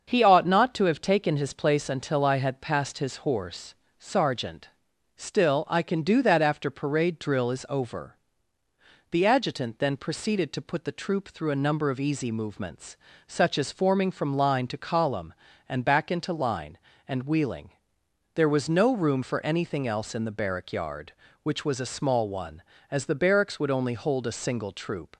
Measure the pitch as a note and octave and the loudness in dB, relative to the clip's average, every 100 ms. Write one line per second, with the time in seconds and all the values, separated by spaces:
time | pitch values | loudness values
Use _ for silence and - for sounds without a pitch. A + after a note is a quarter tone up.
0 | - B3 G#3+ F3+ E3+ F#3+ B3 - F#3 D3 | 0 6 8 8 8 4 4 2 0 2
1 | - G3+ F#3 D3 C#3 - D#3 D3 - C3+ | 0 0 2 0 -2 0 2 2 0 -6
2 | - D3 C#3 C#3 C3+ C3 - D3 C#3 - | -2 0 2 2 0 -4 -2 -2 -2 -6
3 | C3+ - D#3 A#2 F2+ - - - _ _ | -6 -4 -2 -2 -4 -12 -16 -20 _ _
4 | - G3+ D3 A#2+ G2 E2 - _ _ _ | -4 0 0 0 -8 -10 -20 _ _ _
5 | _ _ - G#3 E3 C#3 D#3+ E3+ E3 E3 | _ _ -2 2 4 2 0 -2 0 -2
6 | D#3 A#3+ A#3+ E3 D3+ D3 C#3 - D3 D3+ | 2 4 6 4 4 2 -6 -4 -2 0
7 | F3 D#3+ D3 C3 A#2+ B2+ - C#3 A#2+ F#2 | 0 -2 -2 0 0 -2 -4 -4 -4 -8
8 | C#2 _ _ _ _ _ _ _ _ _ | -12 _ _ _ _ _ _ _ _ _
9 | _ E3+ G3 C4 F#3+ - A#2+ A2 C#3 C#3 | _ 2 4 4 2 -4 -6 0 -2 0
10 | - D3+ - G#3 D3+ - - E3 - - | -6 -4 -2 0 -2 -4 -8 -6 -6 -8
11 | - G3 - - D#3 C#3 C#3+ D3+ D3 B2+ | -4 -4 -4 -6 -2 0 0 0 -2 -2
12 | C#3+ C#3 B2 A2 G#2+ - F2+ - - - | -2 -2 -4 -4 -6 -6 -10 -10 -20 -20
13 | - - _ - F3 - C#3 - F#3+ G3 | -20 -20 _ 0 0 2 -6 0 2 2
14 | F#3+ - D3+ C#3 C#3 C3+ B2 D3 - E3+ | 0 -2 -2 2 2 2 -2 -8 -2 0
15 | D#3+ G#2+ E2+ - - - _ B2+ B2 D3 | 0 -2 -8 -18 -20 -20 _ -2 2 2
16 | - F3 F3 E3 B2+ F#2+ D2+ - _ _ | 2 -6 -4 -2 -2 -2 -6 -16 _ _
17 | - C3 C3+ D#3+ C3+ D#2+ E2+ _ _ _ | -6 -6 0 0 0 -4 -12 _ _ _
18 | _ _ _ - D#3 D3 C#3+ E3 A#3 A#3+ | _ _ _ 0 2 2 2 4 4 4
19 | D#3 C3 B2 D3+ - E3+ E3+ D3+ B2+ G#2+ | 2 2 -2 -4 0 -2 -2 -2 -2 -2
20 | A2 A#2 A2 G#2+ G2+ F2+ - G#2 D#2 D2 | -4 -4 -4 -2 -2 -4 -4 -6 -6 -8
21 | D2+ _ - _ D#3 D3 D3+ B2+ B2 - | -14 _ -20 _ -6 -2 -2 -4 -6 -4
22 | C#3+ B2 G#2+ G2 E2+ D#2+ _ - _ C#3+ | 0 0 0 -6 -8 -14 _ -20 _ -6
23 | - C#3+ F3+ G3+ G3 - C#3+ C3 B2 A#2 | -4 0 2 2 0 -4 -2 0 -2 -2
24 | D#3+ C3 A#2+ - - A#2+ G#2 - - G2 | -2 -2 -4 -6 -4 -4 -6 -10 -8 -8
25 | D2+ | -8